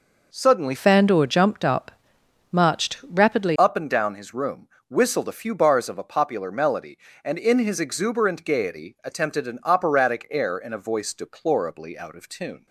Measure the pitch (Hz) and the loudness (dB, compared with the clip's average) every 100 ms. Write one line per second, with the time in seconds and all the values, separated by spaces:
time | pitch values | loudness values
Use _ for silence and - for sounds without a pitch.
0 | _ _ _ - 262 254 135 135 202 196 | _ _ _ 0 2 2 0 0 4 4
1 | 202 180 135 175 196 - 156 127 - _ | 6 4 4 4 2 2 -2 -2 -4 _
2 | _ _ _ _ _ 180 170 - - - | _ _ _ _ _ 2 2 2 -6 -8
3 | - 185 214 233 196 156 196 196 147 120 | -6 2 4 4 -2 2 2 2 -2 0
4 | 104 101 98 120 135 90 104 _ _ 135 | -2 -6 -12 -6 -6 -8 _ _ _ 0
5 | 240 175 110 - 226 190 156 131 110 95 | 0 0 -4 -8 -10 2 4 4 0 -10
6 | - 151 147 110 95 107 147 104 76 71 | -6 -2 -2 -4 -6 -2 -2 -2 -8 -20
7 | - - 143 165 220 247 214 170 147 - | -20 -12 -8 -2 0 0 0 -4 -6 -4
8 | 214 233 208 170 - 135 92 80 82 _ | -4 0 -2 -2 -2 -2 -2 -6 -16 _
9 | 135 - 156 151 123 120 - 180 170 143 | -14 -6 -4 -4 -8 -8 0 2 4 2
10 | 127 117 - 147 107 90 120 110 104 110 | 2 0 -6 -4 -2 -4 -8 -10 -4 -4
11 | 101 - 85 - 160 131 85 80 80 76 | -4 -10 -14 -8 -2 0 -2 -8 -16 -14
12 | 82 85 - - 165 82 _ | -14 -16 -20 -12 -12 -12 _